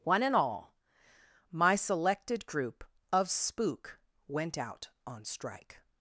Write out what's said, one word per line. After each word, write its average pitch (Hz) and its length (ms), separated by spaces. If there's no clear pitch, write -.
One 190 200
and 269 120
all, 127 400
my 175 240
selected 196 720
group 127 400
of 185 200
spook - 680
went 151 300
out 117 340
on 113 180
strike. - 560